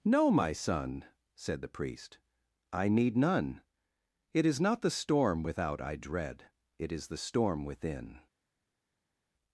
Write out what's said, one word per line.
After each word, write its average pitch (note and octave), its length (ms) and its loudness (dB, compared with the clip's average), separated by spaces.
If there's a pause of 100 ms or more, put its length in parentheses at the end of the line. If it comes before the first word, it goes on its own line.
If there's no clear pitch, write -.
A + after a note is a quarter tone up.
"No, C#4 280 6
my G2 200 4
son," C#2 540 -2 (300)
said D#2 260 -6
the C#2 80 -10
priest; - 520 -8 (520)
"I F#2 160 -2
need A2+ 300 4
none. B2 460 0 (720)
It D#3 120 2
is D3 160 2
not G#3+ 200 2
the F3 100 2
storm A2 520 2
without D#2 380 -4
I D2 160 -6
dread D2 480 -6 (320)
it D#2+ 160 -4
is D#2+ 160 -8
the D#2+ 100 -8
storm F#2 460 0
within." C2+ 560 -8 (1300)